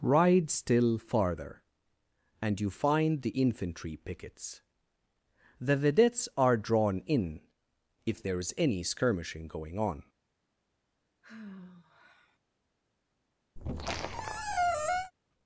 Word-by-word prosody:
Ride 165 +5 +6
still 120 -3 +3
farther, 105 -7 -2 0.8
and 105 -3 -1
you 105 -1 -2
find 155 +6 +2
the 115 -3 -4
infantry 95 -11 -2
pickets. - - -12 1.0
The 140 +3 +2
vedettes 230 - +4
are 125 -3 +5
drawn 105 -3 +1
in, 100 - -1 0.7
if 110 -2 -4
there 95 -2 -2
is 90 0 -4
any 125 - +1
skirmishing 85 -7 -1
going 80 +6 -9
on. 95 -10 -2
115 Hz, 80 wpm, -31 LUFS, 90-140 Hz, 1.0 s, Ride